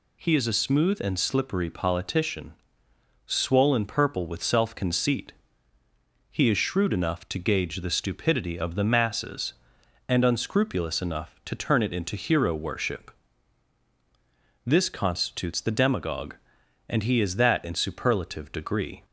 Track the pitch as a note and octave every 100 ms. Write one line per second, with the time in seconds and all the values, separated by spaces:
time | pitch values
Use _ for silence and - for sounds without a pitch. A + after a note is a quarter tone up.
0 | _ _ - D3+ A#2 - - C#3+ F3 G3+
1 | G2+ F#2+ - C3 C3 F#2 E2+ - F2+ F2+
2 | F#2 D#3+ D#3 D#2 D2+ - _ _ _ _
3 | _ _ - - - C3 C#3+ B2+ G2+ -
4 | C#3+ F#2+ E2+ E2 - A#2 A2+ - F#2 -
5 | - C3+ - - _ _ _ _ _ _
6 | _ _ _ - B2 G#2 - F#3+ G3+ G2
7 | E2+ E2 - F#2+ F#2 G2 F2+ - F2 -
8 | G2 - - C#3+ E2+ E2+ F2 F2 G2+ A#2+
9 | A#2 - - - - - _ _ _ _
10 | - B2+ B2 A#2+ - G3 G#3+ F2+ E2 -
11 | F2 D#2 E2 _ - - - C#3 G#2+ F2+
12 | E2+ F#2+ - D#3 G#2 D#2 D2+ - - -
13 | - _ _ _ _ _ _ _ _ _
14 | _ _ _ _ _ _ A#2+ D#3+ F3+ -
15 | F#2+ F2 - - F2 - - A2 C3+ A2
16 | E2 C#2 D2 - _ _ _ _ - A2+
17 | G#2+ B2 G2+ F#2+ A#2+ G2+ E2+ E2 - -
18 | B2 G#2+ E2+ - D2+ - E2 G#2+ D2+ -
19 | _